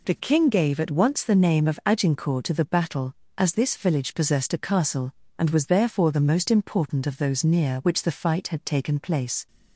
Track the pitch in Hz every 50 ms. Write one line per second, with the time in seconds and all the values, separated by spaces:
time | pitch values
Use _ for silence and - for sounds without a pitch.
0 | _ - 180 _ - - 277 330 330 285 208 185 156 147 143 147 160 156 143 156
1 | 202 262 285 - - - 208 190 180 170 160 156 151 156 156 - _ - 214 -
2 | - 170 151 - - 151 135 127 - - 156 160 156 - - 175 165 - - 139
3 | 131 131 - - - - _ - 190 175 - 214 247 - - - - 185 156 143
4 | 131 - - - 156 135 147 135 135 - - - - - 196 185 156 - - 135
5 | 127 131 _ - - - _ - 170 156 160 156 139 - 175 196 233 233 - -
6 | 175 156 147 147 143 147 156 180 - - 226 214 - - - 196 151 - - 135
7 | 127 143 135 - 147 139 135 - - 160 170 175 156 135 127 131 - 180 185 -
8 | - 170 - - - 170 160 180 - - 170 147 _ - 151 139 - - 147 143
9 | - - 165 139 127 123 - - - _ _ _ _ _ _